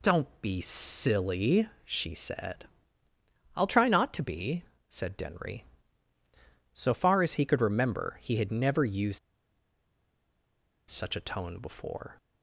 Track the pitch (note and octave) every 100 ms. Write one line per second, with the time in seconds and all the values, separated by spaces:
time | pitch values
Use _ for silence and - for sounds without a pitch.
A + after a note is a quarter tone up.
0 | - F3 C#3+ _ G#2 F2+ - - - -
1 | C3+ G#2 F#2 F2+ G#2+ G3 A3 _ - -
2 | - D#2+ - - F#2 - - _ _ _
3 | _ _ _ _ _ - G3 A#3+ B3 F#3
4 | A3 - C#3+ E2 G2 F3 - _ _ -
5 | F#2+ G2 - - - G2+ - _ _ _
6 | _ _ _ _ - _ _ - - A#2
7 | F3+ G3 F3 - C#3+ B2+ A2 G#2+ B2+ F#2+
8 | G1+ - - A2 G#2 A2+ C3 D3+ B2+ G2
9 | G#2 G2+ _ _ _ _ _ _ _ _
10 | _ _ _ _ _ _ _ _ - -
11 | F#2 - - G#2 F2 F2 - - - -
12 | - - _ _